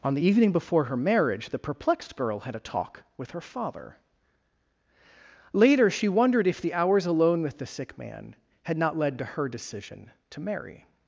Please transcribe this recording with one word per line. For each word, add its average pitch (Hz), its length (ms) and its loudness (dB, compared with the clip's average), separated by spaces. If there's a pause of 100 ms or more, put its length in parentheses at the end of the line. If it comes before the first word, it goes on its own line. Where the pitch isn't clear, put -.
On 139 100 0
the 139 80 0
evening 202 340 6
before 160 320 2
her 123 120 -4
marriage 139 520 0
the 135 100 -4
perplexed - 560 -4
girl 110 260 -2
had 120 140 -8
a 113 60 -8
talk - 420 -6 (140)
with 127 140 -10
her 175 100 -8
father. 147 560 -10 (1600)
Later 240 360 6
she - 200 0
wondered 226 380 2
if 175 140 0
the 165 120 -4
hours 180 340 2
alone 165 360 2
with 139 160 -6
the 123 80 -8
sick - 300 -12
man 110 380 -14 (280)
had 165 140 -4
not 160 200 -2
led 143 220 -2
to 131 60 -6
her 139 240 -6
decision 104 640 -12 (200)
to 147 100 -14
marry. 185 480 -10 (180)